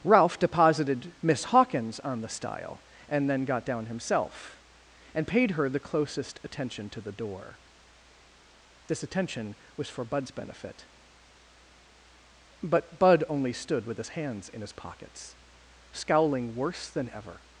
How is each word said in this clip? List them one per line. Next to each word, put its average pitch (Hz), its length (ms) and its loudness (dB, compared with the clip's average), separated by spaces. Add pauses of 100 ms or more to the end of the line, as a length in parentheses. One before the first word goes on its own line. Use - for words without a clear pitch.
Ralph 175 360 8
deposited 156 800 4
Miss 160 240 2
Hawkins 151 540 2
on 127 220 -4
the 110 80 -8
stile, - 520 -10 (260)
and 143 220 0
then 135 160 0
got 127 200 -2
down 117 200 -2
himself, - 720 -4 (540)
and 156 140 -2
paid 226 240 2
her 151 180 0
the 139 100 -2
closest - 640 -4
attention 110 460 -8
to - 120 -10
the 104 100 -10
door. 101 480 -10 (1300)
This - 160 -2
attention 127 520 -4 (220)
was 143 120 -6
for - 140 -8
Bud's 131 280 -4
benefit. - 560 -14 (1800)
But 165 360 0
Bud 180 300 8
only 135 240 0
stood 120 320 -2
with 113 120 -6
his 113 120 -8
hands 131 400 -8
in 113 120 -12
his 104 120 -12
pockets, - 600 -16 (560)
scowling 139 640 2
worse 139 320 -4
than 131 220 -6
ever. 104 340 -14 (180)